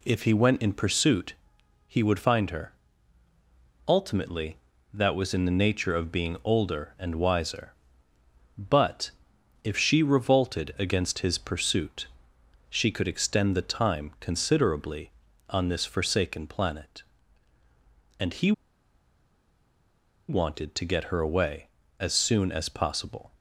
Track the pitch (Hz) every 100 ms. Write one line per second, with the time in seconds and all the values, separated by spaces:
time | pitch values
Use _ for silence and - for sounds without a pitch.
0 | - 113 117 107 123 131 107 98 104 -
1 | 156 101 - - _ _ _ _ _ 127
2 | 107 98 - 117 95 80 - _ _ _
3 | _ _ _ _ _ _ _ _ - 180
4 | 190 98 - 85 78 - _ _ _ 104
5 | 101 87 95 95 90 90 104 107 - 85
6 | 82 87 85 85 107 113 98 76 76 -
7 | 92 80 90 87 82 - - _ _ _
8 | _ _ _ _ _ - 101 143 107 -
9 | - - _ _ _ _ 110 101 - 156
10 | 147 139 120 135 127 - 76 - 92 95
11 | 87 - 92 85 - 85 - 98 76 -
12 | - - _ _ _ _ _ - 113 -
13 | 90 - - 107 101 92 - - 113 78
14 | 76 - - 82 - 156 113 76 76 76
15 | 76 _ _ _ - 95 90 85 - -
16 | - 107 90 85 76 - 92 76 - -
17 | - _ _ _ _ _ _ _ _ _
18 | _ - 95 - 190 214 _ _ _ _
19 | _ _ _ _ _ _ _ _ _ _
20 | _ _ - 107 80 - 78 - 85 85
21 | - 87 80 87 82 76 - _ _ _
22 | 87 - - 110 95 80 - - 76 -
23 | 87 - - _